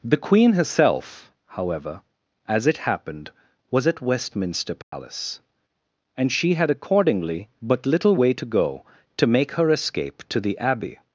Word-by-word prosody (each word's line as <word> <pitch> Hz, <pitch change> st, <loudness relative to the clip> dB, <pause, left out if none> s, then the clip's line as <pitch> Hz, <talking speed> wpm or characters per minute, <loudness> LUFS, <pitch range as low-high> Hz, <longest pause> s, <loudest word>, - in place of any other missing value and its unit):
The 120 Hz, +6 st, +2 dB
queen 225 Hz, +7 st, +5 dB
herself, 165 Hz, -, +1 dB, 0.2 s
however, 90 Hz, -2 st, -6 dB, 0.5 s
as -, -, 0 dB
it -, -, +1 dB
happened, 75 Hz, -1 st, -5 dB, 0.4 s
was 130 Hz, +3 st, +1 dB
at 165 Hz, 0 st, +1 dB
Westminster 110 Hz, -8 st, -3 dB
Palace, -, -, -10 dB, 0.8 s
and 130 Hz, 0 st, 0 dB
she 170 Hz, +7 st, +2 dB
had 165 Hz, -2 st, +2 dB
accordingly 100 Hz, -, 0 dB
but 125 Hz, +2 st, -1 dB
little 175 Hz, +9 st, +4 dB
way 125 Hz, -7 st, +4 dB
to -, -, -6 dB
go 110 Hz, -, -1 dB, 0.3 s
to -, -, +4 dB
make 125 Hz, +5 st, +2 dB
her 165 Hz, -2 st, +3 dB
escape 70 Hz, -, -2 dB
to -, -, -1 dB
the 100 Hz, -1 st, -3 dB
Abbey. 130 Hz, -2 st, -2 dB
125 Hz, 145 wpm, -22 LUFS, 100-165 Hz, 0.8 s, queen